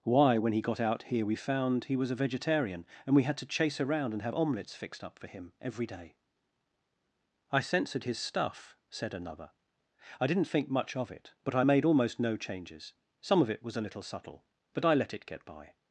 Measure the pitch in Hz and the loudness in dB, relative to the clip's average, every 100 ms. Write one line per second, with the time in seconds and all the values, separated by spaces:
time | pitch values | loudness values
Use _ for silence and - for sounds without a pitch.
0 | 117 127 139 113 113 110 110 110 110 113 | 4 6 6 6 2 0 0 0 0 -2
1 | - 120 104 107 - 139 131 123 - 131 | -2 -2 0 -2 -2 0 2 0 0 -2
2 | 127 123 135 131 - 156 113 87 - - | -2 0 -2 -2 0 2 0 -4 -10 -12
3 | - 139 131 143 139 - 156 143 135 156 | 4 4 4 -2 -6 0 0 0 0 0
4 | 131 107 117 117 160 113 87 - 98 - | 0 -2 -2 0 0 0 -6 -12 -12 -10
5 | 90 _ - 98 87 _ 127 107 113 92 | -14 _ -14 -12 -14 _ -10 -6 -6 -6
6 | 85 _ _ _ _ _ _ _ _ _ | -14 _ _ _ _ _ _ _ _ _
7 | _ _ _ _ _ 139 - 180 - 131 | _ _ _ _ _ 0 2 0 0 -4
8 | 123 113 - 190 151 - - _ _ - | -4 -6 -4 -2 -4 -6 -20 _ _ -8
9 | 113 95 87 78 76 _ _ _ _ _ | -8 -6 -10 -12 -16 _ _ _ _ _
10 | - - 131 185 160 156 120 131 - 131 | -20 -4 0 2 2 0 0 -2 -2 -6
11 | 123 - - _ - 123 135 143 151 151 | -6 -10 -18 _ -2 2 6 6 6 6
12 | 117 - 117 107 - 92 87 78 - _ | 4 2 -2 0 -4 -8 -10 -16 -18 _
13 | _ _ - 190 117 107 120 117 107 104 | _ _ 2 4 4 0 -4 -4 -6 -8
14 | - 98 - 71 _ _ _ - 165 147 | -10 -10 -10 -18 _ _ _ 0 4 4
15 | 113 - - 78 - 78 73 _ _ | 2 -6 -12 -14 -14 -16 -18 _ _